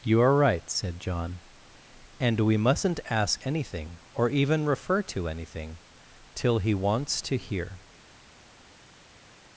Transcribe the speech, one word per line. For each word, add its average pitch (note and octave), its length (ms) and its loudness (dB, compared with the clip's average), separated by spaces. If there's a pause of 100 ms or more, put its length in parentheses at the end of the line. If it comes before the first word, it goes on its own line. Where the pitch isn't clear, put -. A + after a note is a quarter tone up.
"You A2 180 4
are C3+ 140 6
right," B2 320 4
said F2 320 -4
John. F2 420 -4 (760)
"And A2+ 200 2
we A2 180 4
mustn't D3 420 2 (120)
ask G#2+ 340 0
anything, F2 540 -6 (160)
or A#2 160 2
even D3 360 2
refer F3 440 0
to F2+ 160 -4
anything, E2 520 -8 (580)
till A#2 220 2
he G#2 160 2
wants G2+ 480 0
to - 140 -2
hear." F#2 440 -6 (1800)